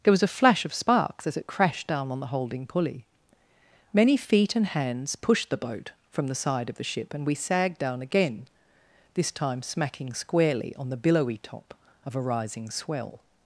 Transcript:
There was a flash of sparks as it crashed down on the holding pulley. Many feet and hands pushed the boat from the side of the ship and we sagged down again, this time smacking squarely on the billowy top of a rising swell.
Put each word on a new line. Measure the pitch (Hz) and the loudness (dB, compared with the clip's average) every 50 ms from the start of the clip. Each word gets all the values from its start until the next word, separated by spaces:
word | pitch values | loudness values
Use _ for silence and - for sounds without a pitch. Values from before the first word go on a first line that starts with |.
| _ | _
There | 208 | 6
was | 196 185 208 | 6 6 4
a | 190 - | 0 2
flash | - 262 254 214 - - | 6 6 6 6 6 -2
of | 156 - | -6 -8
sparks | - - - 247 226 160 - - - - | -2 2 4 4 4 4 0 -6 -6 -8
as | 160 - | -6 -6
it | 160 - | -4 -8
crashed | - - - 196 170 - - - | -8 2 2 2 2 2 -4 -6
down | - 160 143 135 135 | -4 -4 -2 -2 -4
on | 131 135 | -6 -6
the | 131 | -6
holding | 110 135 131 127 117 120 127 131 | -4 -4 -4 -4 -4 -6 -10 -10
pulley. | - - 175 175 143 - 131 - _ _ _ _ _ _ _ _ _ _ _ _ _ _ _ _ _ - | -4 -2 -2 -2 -2 -4 -8 -16 _ _ _ _ _ _ _ _ _ _ _ _ _ _ _ _ _ 4
Many | 202 226 262 285 | 4 6 6 4
feet | 254 - - 226 208 208 - - | 2 4 4 6 6 6 4 2
and | 226 214 | 0 0
hands | 185 - 156 139 127 120 123 135 - - | 0 0 -2 -2 -2 -4 -4 -6 -8 -8
pushed | _ - - 226 - - _ | _ 2 2 2 2 2 _
the | 139 | -4
boat | - - 120 113 101 - - _ _ _ _ | -4 -4 -8 -8 -10 -10 -14 _ _ _ _
from | - - 143 | -4 -4 -2
the | 131 131 | -2 -4
side | - - 147 135 123 120 110 | -2 -2 0 0 0 -2 -6
of | - | -8
the | - - | -8 -8
ship | - - 123 110 - - | -6 -6 -6 -6 -6 -8
and | 147 147 | -4 -2
we | 147 147 | -2 -2
sagged | - - - 185 180 185 190 170 | -2 -2 0 0 2 2 0 -2
down | _ 143 131 127 127 | _ -4 -4 -4 -6
again, | 131 131 - 196 185 143 113 - 127 _ _ _ _ _ _ _ _ _ _ _ _ _ _ | -6 0 2 2 2 2 -2 -8 -12 _ _ _ _ _ _ _ _ _ _ _ _ _ _
this | - 156 - | -2 -2 -2
time | _ - 156 135 127 127 | _ -2 -2 -2 -2 -4
smacking | 127 - - 170 151 135 - - 139 127 110 | -6 -6 -2 -2 -2 -4 -4 -10 -10 -10 -8
squarely | - - - - 170 165 156 135 113 - - - | -10 -8 0 2 4 4 4 2 -2 -4 -6 -10
on | - 139 127 | -10 -8 -8
the | 131 | -8
billowy | 120 - 165 170 160 143 120 113 | 0 2 2 4 4 2 0 -4
top | 104 - - - - _ _ - _ _ _ _ _ _ | -8 -10 -16 -16 -18 _ _ -20 _ _ _ _ _ _
of | 139 117 | -6 -6
a | 135 | -4
rising | 123 127 120 117 110 107 - 117 113 113 | -2 -2 -2 -2 -4 -6 -8 -10 -10 -8
swell. | - - - - 156 131 113 104 107 - _ _ _ _ _ | -10 -10 -6 -6 -6 -6 -6 -8 -12 -18 _ _ _ _ _